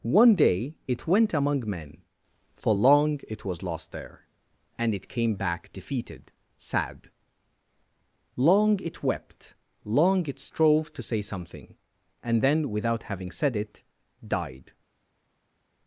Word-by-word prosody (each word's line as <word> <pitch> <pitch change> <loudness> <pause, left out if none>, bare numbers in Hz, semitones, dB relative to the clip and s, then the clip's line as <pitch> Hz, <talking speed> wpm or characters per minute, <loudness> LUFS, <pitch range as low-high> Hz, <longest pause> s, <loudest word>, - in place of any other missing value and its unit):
One 215 - +7
day 145 - +2
it 125 -2 -3
went 210 +6 +4
among 140 -6 0
men, 80 -7 -7 0.6
for 110 - +1
long 145 +8 +4
it 110 - -9
was 90 -2 -5
lost 85 -4 -6
there, - - -11 0.5
and 115 -2 0
it 95 - -8
came 115 -3 -1
back 85 -3 -4
defeated, 130 -4 -7 0.3
sad. - - -3 1.3
Long 200 +10 +4
it 165 - -8
wept, - - -4 0.3
long 170 - +3
it 140 -1 -6
strove 155 +2 +2
to - - -8
say 110 -3 +1
something, 95 -4 -7 0.4
and 115 -2 +1
then 145 0 +2
without 115 +2 -1
having 95 -3 -7
said 130 +7 +1
it, 105 0 -5 0.4
died. 65 0 -5
120 Hz, 130 wpm, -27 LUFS, 105-155 Hz, 1.3 s, One